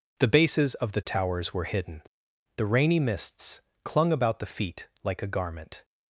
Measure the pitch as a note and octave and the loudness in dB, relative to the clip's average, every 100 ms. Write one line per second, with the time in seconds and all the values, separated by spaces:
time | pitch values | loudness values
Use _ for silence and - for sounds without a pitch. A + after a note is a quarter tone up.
0 | _ _ A#2+ D3 E3 - C#3+ - A2+ G#2 | _ _ 4 6 6 4 2 0 -2 -2
1 | - F#2+ F#2 F2+ E2+ F#2 E2+ G2 F2 D#2 | -2 -2 -2 -2 -4 -4 -2 -4 -4 -12
2 | - _ _ _ _ - G#2+ A#2+ D3+ E3+ | -16 _ _ _ _ -4 0 2 4 2
3 | C3 G2 - - - - _ _ - D3+ | 0 -2 -4 -4 -4 -4 _ _ -2 0
4 | E3+ D3+ A#2 A2+ G2+ - F#2+ - - _ | 2 2 0 -2 -10 -6 -6 -6 -18 _
5 | G2+ F#2 G2+ F#2+ F2 E2 D#2 - _ _ | -6 -4 -4 -4 -4 -8 -14 -18 _ _